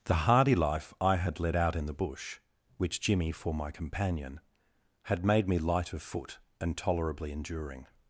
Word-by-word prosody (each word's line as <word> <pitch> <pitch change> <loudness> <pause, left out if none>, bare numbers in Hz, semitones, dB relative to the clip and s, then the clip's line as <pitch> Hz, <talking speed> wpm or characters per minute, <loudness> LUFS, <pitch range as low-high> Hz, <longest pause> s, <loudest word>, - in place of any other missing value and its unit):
The - - +2
hardy 130 +2 +8
life 75 -2 0
I 95 0 +4
had 90 -2 -3
led 85 0 0
out 85 -1 +2
in 80 -3 -2
the 75 - -5
bush, 70 - -6 0.4
which - - -1
Jimmy 90 -6 +2
for 85 - -5
my 75 -1 -4
companion, 80 -4 -4 0.6
had 85 - -1
made 105 -1 +4
me 90 -2 +3
light 85 +2 0
of - - -7
foot - - -8 0.2
and 85 0 -2
tolerably 80 -5 -2
enduring. 75 -4 -8
85 Hz, 180 wpm, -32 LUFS, 75-90 Hz, 0.6 s, hardy